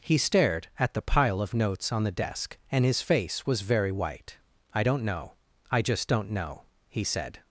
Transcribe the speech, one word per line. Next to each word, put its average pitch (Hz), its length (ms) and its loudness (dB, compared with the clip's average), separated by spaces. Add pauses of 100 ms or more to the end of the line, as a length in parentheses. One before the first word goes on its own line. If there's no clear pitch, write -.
He 156 160 2
stared 117 500 2 (100)
at 127 160 0
the 107 80 -2
pile 110 400 4
of 104 120 -4
notes 107 380 0
on 110 120 0
the 104 80 0
desk - 460 -6 (140)
and 131 120 2
his 127 180 2
face - 440 0
was 123 160 0
very 98 300 0
white. 87 460 -6 (360)
"I 107 100 0
don't 123 220 0
know, 92 280 -4 (380)
I 123 100 2
just 117 260 -2
don't 107 240 0
know," 85 320 -4 (260)
he 110 140 -4
said. - 360 -4 (120)